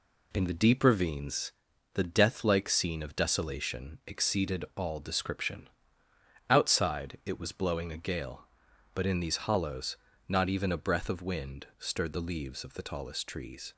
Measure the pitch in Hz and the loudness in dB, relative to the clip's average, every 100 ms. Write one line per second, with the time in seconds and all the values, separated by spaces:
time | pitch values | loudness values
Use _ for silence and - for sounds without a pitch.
0 | _ _ _ 104 90 87 113 127 135 107 | _ _ _ -2 -2 4 6 8 6 6
1 | 87 71 71 - - _ _ _ _ - | 2 -2 -6 -6 -8 _ _ _ _ -2
2 | 87 85 107 - 110 98 - - 85 80 | 0 6 6 6 4 4 4 -2 0 -4
3 | 76 - 82 - 76 69 - 60 69 80 | -4 0 0 0 -2 -4 -6 -6 -10 -14
4 | - - - 98 95 92 - - 87 78 | -14 -4 0 2 0 -2 -4 -4 -4 -4
5 | 78 - - - - - - _ _ _ | -4 -4 -4 -4 -6 -6 -14 _ _ _
6 | _ _ _ - - 135 - - 90 73 | _ _ _ -20 6 6 6 2 2 0
7 | 71 - - 82 90 - 92 82 85 80 | -6 -10 -8 -6 -6 -2 0 0 -2 -6
8 | - 87 65 - - _ _ _ _ - | -4 -4 -4 -10 -18 _ _ _ _ -2
9 | 95 90 85 - - 104 78 65 - - | 0 0 0 -2 0 0 0 -6 -8 -12
10 | _ _ - 92 92 95 95 85 - 85 | _ _ -2 2 2 0 0 0 0 0
11 | - - 90 85 67 69 - _ - - | 0 -4 -2 -4 -4 -10 -14 _ -6 -2
12 | 82 85 85 85 69 - - - - 71 | -2 -2 -4 -4 -6 -8 -10 -10 -8 -8
13 | 65 - - - 62 62 - | -6 -8 -8 -8 -10 -12 -14